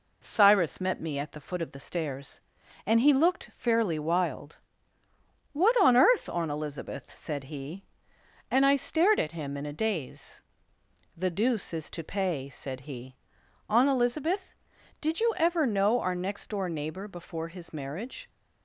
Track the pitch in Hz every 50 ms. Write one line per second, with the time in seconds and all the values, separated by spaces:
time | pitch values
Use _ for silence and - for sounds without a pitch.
0 | _ _ _ _ - - - - 202 196 208 202 175 147 - - 180 190 - -
1 | - 160 143 139 147 - - 147 - - 180 175 165 143 - 143 - - - 175
2 | 160 151 131 139 143 - - - _ _ _ _ _ - - - - - 226 226
3 | 247 294 269 262 311 359 359 - - - - - - 240 226 233 226 185 160 151
4 | 151 160 170 180 185 156 120 - 151 147 - _ _ _ _ _ _ _ _ _
5 | _ _ _ _ _ _ _ _ _ _ _ 285 349 440 494 494 381 262 240 240
6 | 294 440 508 - - - - 170 165 156 147 151 151 147 143 143 110 - 107 135
7 | - - - - - - 151 143 135 131 151 139 135 139 175 196 - _ _ _
8 | _ _ _ _ _ _ _ - _ _ 240 269 277 277 285 269 - - - 311
9 | 330 415 415 311 160 156 - 165 147 139 143 143 147 147 147 - 220 220 208 160
10 | 131 127 131 143 - - - - _ _ _ _ _ _ _ _ _ _ _ -
11 | _ _ _ 165 180 180 170 175 220 254 247 208 - - - 160 - - - -
12 | 156 - - 202 190 185 165 139 131 139 - - - 143 131 127 127 151 135 120
13 | 123 131 - _ _ _ _ _ _ _ _ _ _ - 208 233 262 285 269 247
14 | 240 247 - 302 262 320 370 403 - - _ _ _ _ _ _ - - _ _
15 | - 302 320 - 466 233 - - - 339 - 349 294 240 208 196 196 208 233 240
16 | - 180 180 180 180 190 202 - - _ 214 202 190 180 165 151 147 156 156 185
17 | 202 208 190 175 - - - 165 160 165 165 180 165 - - 151 135 135 147 175
18 | 226 262 - - - _ _ _ _ _ _ _